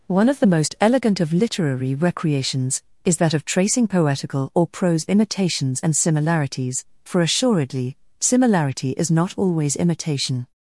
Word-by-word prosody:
One 200 +5 +3
of 280 -1 -1
the 260 - +4
most 155 - +2
elegant 220 -3 +3
of 170 -1 -1
literary 145 - -1
recreations 140 -4 -1 0.2
is 180 -5 +3
that 165 -2 +1
of 155 -1 -2
tracing 215 +6 +2
poetical 140 -6 -1
or 170 -1 +3
prose 170 -2 -1
imitations 180 -10 0
and 160 -2 +1
similarities; 150 -5 0 0.2
for 180 - 0
assuredly, 145 - 0 0.2
similarity 180 - +2
is 170 +4 -2
not 165 +4 +1
always 160 -8 0
imitation. 140 -6 -2
165 Hz, 140 wpm, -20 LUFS, 140-190 Hz, 0.2 s, the